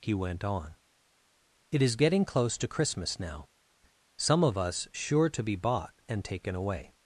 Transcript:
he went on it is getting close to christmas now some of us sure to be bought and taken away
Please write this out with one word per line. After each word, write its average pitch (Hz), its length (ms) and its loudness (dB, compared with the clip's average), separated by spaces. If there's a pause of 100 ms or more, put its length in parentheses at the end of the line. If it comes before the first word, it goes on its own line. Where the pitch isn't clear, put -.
he 110 120 -2
went 92 300 -2
on 92 320 -4 (960)
it 147 100 2
is 123 140 4
getting 165 300 4
close 120 320 0
to 120 100 -2
christmas - 520 -2
now 78 280 -8 (680)
some 165 260 4
of 117 140 2
us 87 340 -4
sure 156 380 2
to 123 140 -4
be 107 120 0
bought 107 380 -2 (140)
and 107 160 -4
taken 92 320 -6
away 95 380 -4 (120)